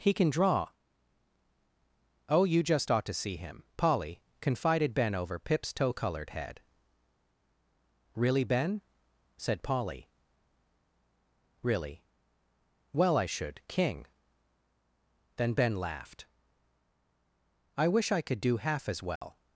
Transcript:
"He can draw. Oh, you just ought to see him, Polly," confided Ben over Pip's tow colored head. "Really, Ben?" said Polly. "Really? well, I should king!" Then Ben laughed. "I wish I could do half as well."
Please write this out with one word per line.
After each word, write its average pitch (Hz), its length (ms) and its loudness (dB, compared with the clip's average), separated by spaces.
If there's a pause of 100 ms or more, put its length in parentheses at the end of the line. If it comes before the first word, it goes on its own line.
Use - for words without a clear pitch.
"He 202 120 4
can 165 180 4
draw. 139 380 2 (1600)
Oh, 165 160 6
you 170 200 4
just 151 260 2
ought 113 160 4
to - 160 -4
see 95 140 -4
him, 82 300 -12 (120)
Polly," 95 460 0 (160)
confided 151 560 0
Ben 113 180 2
over 90 240 -4
Pip's - 340 -2
tow 131 220 -2
colored 80 380 -6
head. - 280 -10 (1600)
"Really, 127 280 2
Ben?" 139 380 0 (560)
said 104 240 -4
Polly. 110 480 -4 (1500)
"Really? 82 420 -2 (880)
well, 170 240 2
I 101 120 2
should - 400 -8
king!" 98 400 -2 (1300)
Then 117 180 0
Ben 117 220 2
laughed. 82 500 -8 (1500)
"I 156 100 2
wish 208 240 2
I 185 100 2
could 120 200 -4
do 123 160 2
half 151 320 -4
as 95 140 -6
well." - 340 -8 (180)